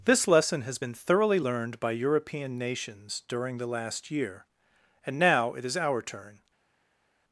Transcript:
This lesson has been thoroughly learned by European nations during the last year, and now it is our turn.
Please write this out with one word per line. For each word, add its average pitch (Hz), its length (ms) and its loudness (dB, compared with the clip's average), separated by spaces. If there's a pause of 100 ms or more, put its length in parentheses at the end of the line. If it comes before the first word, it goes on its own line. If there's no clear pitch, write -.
This 240 220 4
lesson 160 360 4
has 127 160 -8
been 120 180 -6
thoroughly 202 460 2
learned 120 420 -4
by 117 120 0
European 139 680 -2
nations 113 680 -6
during 127 280 -4
the 123 80 -6
last 117 460 -6
year, 113 340 -4 (640)
and 143 160 0
now 135 320 6
it 127 120 -10
is 127 120 -4
our 143 260 0
turn. 101 420 -14 (880)